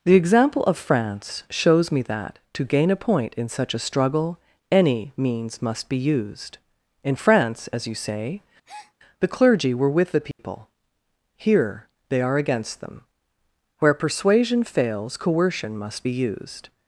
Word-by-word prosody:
"The 180 +2 +7
example 240 - +5
of 190 -3 +1
France 110 -8 -2
shows 170 0 +4
me 140 -4 +1
that, 110 -2 -8
to 140 - -4
gain 145 +6 +2
a 195 - +3
point 190 - -1
in 115 0 -5
such 125 +1 -4
a - - -4
struggle, 155 +7 -1 0.3
any 145 - +3
means 115 -3 -4
must 115 -1 -5
be 135 - -2
used! 130 -6 -3 0.5
In 135 -1 -1
France, 130 - +3
as 120 0 -6
you 115 - -7
say, 110 - -7 0.8
the - - +2
clergy 225 - +4
were 135 +3 +1
with 180 +4 +1
the 155 - +2
people - - -13 0.7
here 115 - +1 0.2
they 130 -2 0
are 130 +3 0
against 120 -6 -3
them. - - -15 0.8
Where 150 -1 +6
persuasion 220 +10 +2
fails 115 - -3
coercion 170 - -1
must 105 0 -9
be 125 - -3
used!" 125 -5 -6
140 Hz, 155 wpm, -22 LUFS, 115-175 Hz, 0.8 s, The